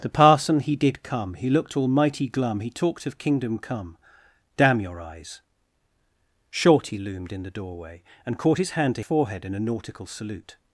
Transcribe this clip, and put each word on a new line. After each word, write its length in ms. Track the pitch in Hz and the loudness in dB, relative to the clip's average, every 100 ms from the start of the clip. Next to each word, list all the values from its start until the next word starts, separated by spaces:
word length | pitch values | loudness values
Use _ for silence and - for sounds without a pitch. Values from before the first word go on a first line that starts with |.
The 80 | 127 | -4
parson 520 | - 151 147 - 151 | 8 8 8 4 0
he 140 | 139 | 0
did 280 | 143 139 - | 2 0 0
come, 320 | - 123 95 | -8 -8 -6
He 160 | 87 131 | -6 0
looked 260 | 147 156 143 | 0 0 -2
almighty 500 | 131 135 151 143 135 | 2 4 2 0 -4
glum, 320 | 135 120 104 | -2 -2 -4
He 120 | 117 | -6
talked 340 | - 175 165 | -2 -2 -2
of 140 | 143 - | -10 -6
kingdom 400 | 151 143 120 110 | -2 0 -2 -6
come. 380 | - 117 90 80 _ _ _ _ _ - | -6 -10 -10 -16 _ _ _ _ _ 2
Damn 240 | 135 120 | 4 4
your 180 | 92 87 | -2 -10
eyes!" 420 | 82 82 80 - _ _ _ _ _ _ _ _ _ _ _ | -14 -14 -18 -20 _ _ _ _ _ _ _ _ _ _ _
Shorty 480 | - 175 151 - 104 | 2 6 6 2 -8
loomed 360 | 98 95 90 | -8 -8 -8
in 80 | 95 | -10
the 80 | 92 | -10
doorway 520 | 104 92 87 82 87 _ - - | -10 -10 -12 -14 -16 _ -14 -8
and 120 | 117 | 0
caught 200 | 160 160 | 2 2
his 140 | 185 | 0
hand 240 | - 139 117 | 0 0 -2
to 80 | |
forehead 460 | 107 156 120 95 | 0 0 0 -4
in 100 | 95 | -6
a 40 | 98 | -4
nautical 460 | 110 113 - - | -4 -4 -8 -14
salute. 520 | 92 - 107 95 - - _ | -16 -12 -10 -10 -14 -20 _